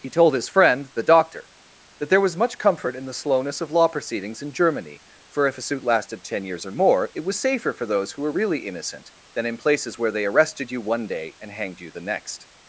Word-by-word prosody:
He 130 - -9
told 165 +1 +6
his 130 -3 -2
friend 140 -8 +5
the 115 - -2
doctor 165 +2 +4 0.5
that 145 - -5
there 190 +1 +7
was 190 -3 +1
much 235 +6 0
comfort 170 -11 +1
in 130 +1 -10
the 130 - -9
slowness 140 +3 -1
of 165 - -5
law 165 +1 +5
proceedings 115 -9 -7
in 145 +1 -8
Germany, 140 - -1 0.3
for 145 -1 +1
if 135 -1 -1
a - - -10
suit 135 +2 -4
lasted 115 -3 0
ten 95 - -5
years 95 -1 -7
or 95 - -9
more 190 - +3
it - - -7
was 195 +3 -2
safer 265 -2 0
for - - -6
those 100 -3 -1
who 145 - -8
were 150 - -1
really 205 -2 0
innocent, 95 -3 -8 0.2
than 115 - -2
in 115 0 -4
places 145 -7 0
where 115 -2 0
they 105 -1 -2
arrested 140 +4 +2
you 125 - -4
one 115 +1 -2
day 80 -5 -7
and 105 -1 -15
hanged 95 -4 -8
you 80 -2 -14
the - - -12
next. - - -6
135 Hz, 240 wpm, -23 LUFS, 110-160 Hz, 0.5 s, there